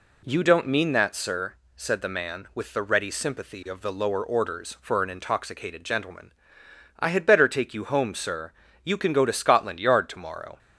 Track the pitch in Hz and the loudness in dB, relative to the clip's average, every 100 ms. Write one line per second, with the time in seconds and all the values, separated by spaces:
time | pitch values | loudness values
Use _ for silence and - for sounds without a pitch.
0 | _ _ - 147 170 170 135 139 165 127 | _ _ -4 0 6 4 4 0 2 2
1 | 104 - - 90 95 - _ - - 107 | 2 0 -6 -4 -6 -12 _ -12 -4 -2
2 | 95 92 85 90 101 - 107 113 101 104 | -2 -6 -6 -10 -10 -10 -6 -6 2 2
3 | 101 - 147 131 98 101 92 92 101 95 | 2 -4 -4 -6 -12 -12 -12 -6 -6 -2
4 | 104 98 - 120 95 85 90 - - 107 | -2 0 0 0 0 -4 -12 -14 -4 -2
5 | 95 92 - 110 - - 101 82 85 113 | -2 -6 -4 -4 -4 -12 -12 -12 -4 -4
6 | 92 87 - _ _ - - - - - | -4 -16 -20 _ _ -20 -20 -20 -20 -4
7 | 165 185 170 196 135 139 120 110 98 139 | 0 2 6 8 8 4 -4 -6 -2 0
8 | 120 92 - 82 80 _ _ _ 165 196 | 0 -4 -6 -6 -10 _ _ _ -6 -2
9 | 180 139 127 - - 117 104 87 110 120 | 2 2 2 2 4 4 4 -2 4 4
10 | 87 95 82 82 78 - _ | 2 -12 -12 -10 -12 -16 _